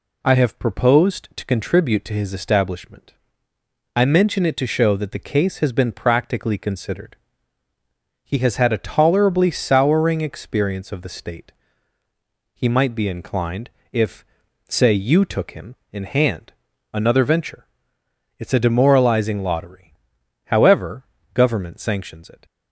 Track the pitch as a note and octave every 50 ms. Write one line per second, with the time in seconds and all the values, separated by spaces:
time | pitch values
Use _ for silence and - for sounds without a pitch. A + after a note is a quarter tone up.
0 | _ _ _ _ _ C3+ C3 B2+ B2 A#2+ - _ - A#2 - - - B2 C#3 D3+
1 | F3 G3 - - - - _ - - - B2+ A2+ - - - F3+ E3+ C3 G#2+ G2+
2 | _ - G#2+ G#2 G2+ F#2+ G2 F#2+ - - A2+ G2+ G2 F#2 F#2 F2 - _ - -
3 | _ _ _ _ _ _ _ _ _ _ _ _ _ _ _ _ _ _ _ A#2+
4 | B2+ C3+ D3+ F3 G#3 G#3 - G3+ F3 E3 C#3+ - C3+ A#2 - - A#2+ G#2+ G2+ G2
5 | G#2 G2 - G#2 - - - C#3+ E3+ F#3+ - - D#3+ C3+ A#2 C3+ B2+ A#2+ - -
6 | - B2 A#2 A#2+ - _ - A#2 - A2+ G#2+ G2 - G#2 G2 F#2+ - - F#2 F#2+
7 | - - - _ _ _ _ _ _ _ _ _ _ _ _ _ _ _ _ _
8 | _ _ _ _ _ _ - - B2 B2 - - B2 A#2+ A2+ G2+ - - - -
9 | D#3 E3 F3+ G3+ G3+ G3 F3 F3+ F3+ F3+ D#3 - - - - C3 C3+ D3 D#3 D#3
10 | D#3+ E3 E3 D#3+ D#3 D3 - - - - - G#2+ G#2 G2 F#2+ F#2+ F#2 - G2+ F#2
11 | F2+ F#2 - - _ - E2+ E2+ _ _ _ _ _ _ _ _ _ _ _ _
12 | _ _ _ _ _ _ _ _ _ _ _ _ B2+ A#2 A#2+ B2+ C#3 B2+ A#2 A2+
13 | G#2 G2 F2+ F2 - - - F#2+ F2 E2 F2 G2 A#2+ - _ _ _ _ - A#2+
14 | A2 G2+ - - _ _ _ _ _ _ _ _ _ _ - - C3 A#2 G#2 G2
15 | G2 A2 D3+ F#3+ G3+ - - G2 F2 - - E2+ E2 A2 C3 _ _ _ - G2+
16 | G2 - - C3+ D#3 B2+ F2 - - - _ _ _ _ _ _ _ _ - G#2+
17 | G#2+ A#2 A#2+ C3 B2+ B2 D#3+ E3+ - - - - _ _ _ _ _ _ _ _
18 | _ _ _ _ _ _ _ _ A2+ - - B2 A2 A#2+ A#2 B2 C3 C#3+ C#3 C3
19 | B2+ A#2+ A2+ A2 G#2 G#2+ G#2 G2+ F#2+ F#2 E2+ E2 - F2 - - _ _ _ _
20 | _ _ _ _ _ _ _ _ _ _ A#2 A2 A#2+ F3 G3 B2+ F#2 E2 G2 C3
21 | _ _ _ _ _ _ _ - B2+ B2 A2+ G#2 F2+ E2+ - - - A2+ G#2 G2
22 | F#2 - - E2 E2+ - - _ _ _ _ _ _ _